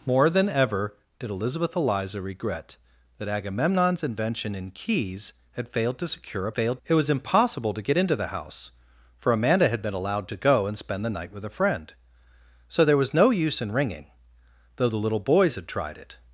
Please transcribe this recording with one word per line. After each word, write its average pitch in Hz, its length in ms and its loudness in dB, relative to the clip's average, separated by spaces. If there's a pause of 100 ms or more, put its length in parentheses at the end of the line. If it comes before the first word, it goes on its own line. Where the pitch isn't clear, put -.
More 131 260 4
than 190 180 2
ever 107 480 0 (220)
did 117 100 -8
Elizabeth 131 460 -2
Eliza 101 460 0
regret 95 560 -6 (420)
that 104 80 -6
Agamemnon's 135 760 0
invention 110 520 -4
in 95 160 -8
keys 104 640 -4 (180)
had 123 180 -8
failed 120 300 -2
to 170 80 -4
secure - 400 -6
a 113 40 -2
failed! 117 340 -2
It 170 80 2
was 151 160 4
impossible 139 640 2
to 107 80 -4
get 143 160 2
into 180 180 2
the 95 120 -4
house, - 440 -10 (460)
for 120 160 4
Amanda 135 340 4
had 110 140 0
been 104 120 -4
allowed 98 340 -4
to 98 100 -8
go 123 280 4
and 104 120 -4
spend 101 260 -4
the 117 60 -2
night 87 220 -6
with 104 120 -10
a 104 60 -8
friend, 135 420 -2 (760)
so 160 160 4
there 147 120 6
was 135 140 0
no 190 180 6
use 165 300 0
in 107 120 -4
ringing, 107 400 -4 (640)
though 123 120 2
the 110 80 0
little 107 240 0
boys 160 360 4
had 87 120 -10
tried 78 300 -6
it. - 180 -18 (180)